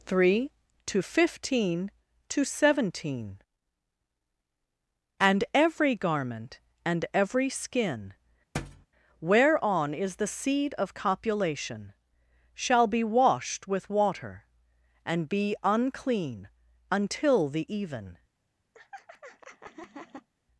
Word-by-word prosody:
Three 190 +8 +3 0.4
to 195 - +1
fifteen 205 - 0 0.4
to 290 - 0
seventeen 170 - 0 1.8
And 195 +3 +5
every 310 -1 +4
garment, 130 - -4 0.2
and 170 0 -1
every 225 +8 +2
skin, 145 - -4 1.1
whereon 205 - +4
is 190 +1 -5
the 210 - -2
seed 280 +6 -2
of 195 -2 -4
copulation, 160 - -3 0.6
shall 235 - +4
be 230 +1 0
washed 245 -2 +2
with 195 -2 -3
water, 175 - -1 0.6
and 165 0 -2
be 205 +3 -1
unclean 200 - -1 0.4
until 205 - +2
the 160 +6 -5
even. 130 - -8
195 Hz, 80 wpm, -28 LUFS, 160-245 Hz, 1.8 s, And